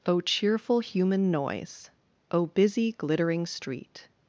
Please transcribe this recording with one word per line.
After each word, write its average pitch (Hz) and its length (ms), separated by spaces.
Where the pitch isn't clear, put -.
O 175 120
cheerful 220 600
human 190 520
noise, - 600
O 170 140
busy 214 480
glittering 165 520
street! - 640